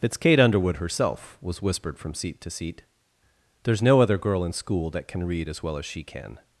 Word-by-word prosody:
"It's 115 0 -1
Kate 165 -3 +6
Underwood 100 -8 +5
herself," 85 -2 -3
was 90 -1 -7
whispered 100 -2 -4
from - - -10
seat - - -7
to - - -11
seat. 85 0 -9 0.8
"There's 115 -1 0
no 130 +1 +8
other 105 -5 +4
girl 95 -1 -1
in 85 - -4
school 85 -2 -3
that - - -7
can 90 -1 -6
read 85 -2 -4
as 75 - -9
well 80 -3 -5
as 70 - -8
she - - -9
can." - - -14
90 Hz, 220 wpm, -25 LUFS, 85-110 Hz, 0.8 s, no